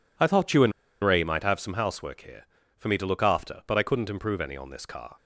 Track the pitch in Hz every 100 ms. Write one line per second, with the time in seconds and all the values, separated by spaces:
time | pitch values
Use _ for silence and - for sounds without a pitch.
0 | _ _ 165 196 175 151 120 - _ _
1 | 101 90 80 80 98 98 - 95 104 -
2 | 78 - - - _ _ _ _ 110 101
3 | 95 92 104 85 - - - 104 104 127
4 | 110 101 110 98 71 69 67 67 - 67
5 | 57 -